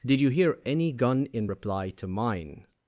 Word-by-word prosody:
"Did 135 +1 +5
you 140 - +6
hear 160 +4 +3
any 160 +5 +1
gun 130 +2 +2
in 110 -2 -2
reply 95 -1 -4
to 95 +1 -11
mine?" 95 -7 -4
120 Hz, 190 wpm, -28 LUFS, 95-135 Hz, -, you